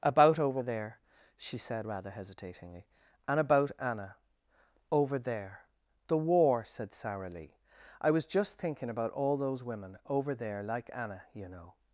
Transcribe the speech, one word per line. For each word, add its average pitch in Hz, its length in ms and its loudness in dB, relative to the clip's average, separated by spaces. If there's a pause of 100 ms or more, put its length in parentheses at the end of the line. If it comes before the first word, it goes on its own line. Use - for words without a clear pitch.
"About 151 360 8
over 135 240 0
there," 113 360 -6 (380)
she - 220 -8
said 110 280 -4
rather 98 260 -6
hesitatingly. 92 760 -14 (400)
"And 143 140 2
about 143 400 4
Anna." 107 340 -6 (800)
"Over 143 260 2
there?" 104 480 -6 (400)
"The 160 100 2
war," 156 460 6
said - 300 -8
Sara 98 360 -6
Lee. 82 280 -12 (440)
"I 156 120 4
was 160 120 2
just - 340 0
thinking 143 300 -6
about 113 220 -2
all 139 260 0
those 135 280 -4
women 101 400 -10
over 139 300 -2
there 107 280 -6
like 113 300 -6
Anna, 104 380 -8
you 101 160 -12
know. 87 280 -18 (180)